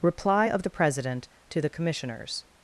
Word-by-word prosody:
Reply 195 +5 +4
of 220 -3 +2
the 200 - -2
President 140 -7 0 0.2
to 165 - 0
the 150 -1 0
Commissioners. 140 -9 -4
165 Hz, 160 wpm, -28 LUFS, 135-190 Hz, 0.2 s, Reply